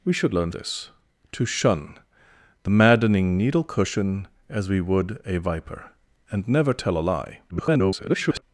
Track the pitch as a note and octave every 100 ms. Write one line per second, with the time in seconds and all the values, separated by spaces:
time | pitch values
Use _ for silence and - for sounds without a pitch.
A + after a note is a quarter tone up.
0 | F#3 F3 D3 F2+ E2+ - - - - _
1 | _ _ _ - A#2+ - C3 E2+ C#2+ -
2 | _ _ _ _ _ _ - G#2 A2 A#2
3 | A2+ G2+ F#2 F2+ A#2 E3 D#3 - F#2+ -
4 | G2 G2 G2 _ _ G#2 F#2+ F#2+ F2 F#2+
5 | F2+ G#2+ - F2+ F2 E2 - - - _
6 | _ _ _ G2+ A2 C#3+ C#3+ B2 A2 E2
7 | E2+ E2+ - - _ E2+ - D3+ F#2+ F#2+
8 | - - - - _